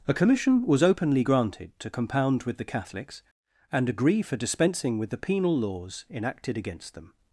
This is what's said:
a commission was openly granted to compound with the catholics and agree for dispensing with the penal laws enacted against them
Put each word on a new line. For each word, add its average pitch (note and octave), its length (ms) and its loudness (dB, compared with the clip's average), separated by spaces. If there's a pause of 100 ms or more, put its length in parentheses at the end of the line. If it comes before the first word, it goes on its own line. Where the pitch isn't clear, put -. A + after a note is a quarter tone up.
a C#3+ 60 0
commission B3 520 4
was C#3 160 4
openly D#3 420 4
granted A2+ 600 0
to A2+ 100 -10
compound C3 540 0
with A#2+ 120 -4
the G#2+ 80 -6
catholics - 580 -8 (480)
and B2+ 180 0
agree C#3 340 2
for - 140 -4
dispensing B2+ 600 0
with G#2+ 140 -4
the A#2+ 60 -6
penal F3+ 400 0
laws F#2+ 520 -6
enacted B2 480 -6
against G2 380 -10
them D#2+ 180 -18 (200)